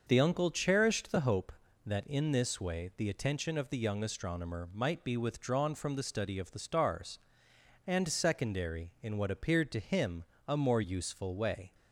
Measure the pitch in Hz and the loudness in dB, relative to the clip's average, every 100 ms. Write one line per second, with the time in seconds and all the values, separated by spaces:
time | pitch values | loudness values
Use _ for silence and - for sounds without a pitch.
0 | - 123 151 175 175 - - 196 220 - | 6 6 6 4 0 2 4 6 6 2
1 | - 190 127 98 - - _ _ 104 101 | 0 2 4 2 0 -18 _ _ -4 -4
2 | - 143 156 131 123 - 92 82 85 - | -2 -2 2 2 2 -2 -4 -4 -6 -2
3 | 104 98 139 143 - 156 127 131 110 101 | -2 0 -2 -2 -2 -2 -2 0 0 0
4 | 107 - 95 87 85 85 87 98 131 180 | -2 -4 -4 -4 -4 -6 -6 -2 -2 -2
5 | - 120 117 - - 131 147 151 147 139 | -2 -2 -2 -4 -2 0 0 -2 -4 -4
6 | - - 101 95 92 104 - 165 135 82 | -4 -4 -2 -4 -6 -10 -2 2 2 0
7 | - - - _ _ - - - - 185 | -8 -14 -18 _ _ -20 -20 -14 -2 0
8 | 175 - 170 156 117 95 85 82 85 _ | 0 2 2 2 -2 0 -2 -4 -8 _
9 | 113 104 101 98 - 165 156 113 - 190 | -6 -2 -2 -2 2 2 2 -4 -2 0
10 | 113 85 - _ - 147 139 117 92 92 | 0 -4 -12 _ -4 0 2 2 2 -2
11 | - - 95 92 110 90 95 _ _ | -4 -6 -6 -2 -2 -2 -10 _ _